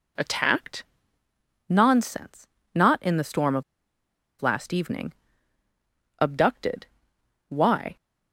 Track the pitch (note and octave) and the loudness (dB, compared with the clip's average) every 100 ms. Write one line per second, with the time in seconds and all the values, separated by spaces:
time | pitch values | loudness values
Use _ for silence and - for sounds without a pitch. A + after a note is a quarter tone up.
0 | _ - D3+ - C#3 B2+ - - - _ | _ -8 -6 -2 0 0 -2 -18 -18 _
1 | _ _ _ _ _ _ _ F#3 A#3+ B3+ | _ _ _ _ _ _ _ 2 4 4
2 | - - - - - _ _ E3+ F#3+ D#4 | 0 -10 -16 -20 -20 _ _ 2 4 4
3 | F3+ E3 C#3+ - D3 C3+ - _ _ _ | 0 -2 -2 -2 0 -2 -6 _ _ _
4 | _ _ _ _ C3 G#2+ - F3+ D#3+ - | _ _ _ _ -2 -2 -4 -6 -4 -8
5 | - _ _ _ _ _ _ _ _ _ | -10 _ _ _ _ _ _ _ _ _
6 | _ _ D3+ C#3 F3+ - - - - _ | _ _ -4 2 0 0 -8 -8 -14 _
7 | _ _ _ _ _ C#3+ F#3 G3+ - - | _ _ _ _ _ 0 2 2 -4 -14
8 | _ _ _ | _ _ _